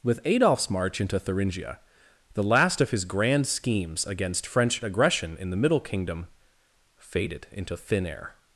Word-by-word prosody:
With 120 -1 +1
Adolf's 230 0 +5
march 95 -3 -2
into 100 -1 -1
Thuringia 95 -1 -4 0.5
the 105 - -1
last 125 - +5
of 140 -6 +2
his 115 -6 0
grand 110 +10 +2
schemes 105 - -1
against 95 -2 -3
French 120 -1 +2
aggression 90 -6 +1
in 95 +2 -9
the 90 - -4
Middle 150 +5 +3
Kingdom 85 -3 -6 0.7
faded - - -5
into 90 -3 -8
thin 95 +1 -2
air. 80 - -12
100 Hz, 155 wpm, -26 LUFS, 90-120 Hz, 0.7 s, Adolf's